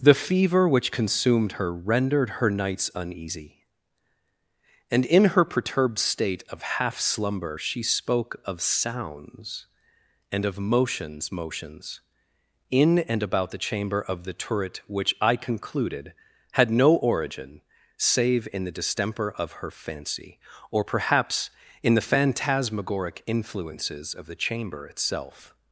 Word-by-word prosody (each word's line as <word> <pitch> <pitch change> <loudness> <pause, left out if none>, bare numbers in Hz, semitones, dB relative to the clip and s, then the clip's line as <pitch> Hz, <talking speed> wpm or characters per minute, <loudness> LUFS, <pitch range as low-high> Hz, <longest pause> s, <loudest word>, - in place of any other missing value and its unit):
The 145 -1 +11
fever 185 +3 +4
which 130 -6 +3
consumed 115 -1 +2
her 90 -3 -3
rendered 120 +7 +1
her 115 - +5
nights 100 -1 -1
uneasy; 85 -3 -9 1.2
and 125 +2 +3
in 180 +9 +8
her 180 -3 +6
perturbed 125 -3 0
state 95 -1 0
of - - -12
half - - -2
slumber, 95 -7 -1
she 120 +8 -3
spoke 120 +1 0
of 90 -3 -6
sounds, 115 -11 -2 0.7
and 100 +1 -1
of 100 -1 -3
motions 100 -8 -1
motions, 80 -3 -8 0.7
in 155 +7 +6
and 115 -10 -1
about 95 -2 -1
the - - -9
chamber 100 -2 -2
of 95 -3 -5
the 90 0 -8
turret, 100 -4 -4
which 100 -1 0
I 120 - +5
concluded 120 -3 -5 0.4
had 125 -3 +5
no 130 +8 +7
origin 75 - -1 0.4
save 120 -1 +3
in 95 -1 -4
the 90 - -8
distemper 105 0 -1
of - - -6
her - - -6
fancy, 75 -2 -8 0.3
or - - +1
perhaps - - +1 0.3
in 115 - +5
the 110 - +4
phantasmagoric 110 - 0
influences 85 -9 -4
of - - -15
the - - -11
chamber 105 -11 -4
itself. - - -5
105 Hz, 130 wpm, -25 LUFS, 90-125 Hz, 1.2 s, The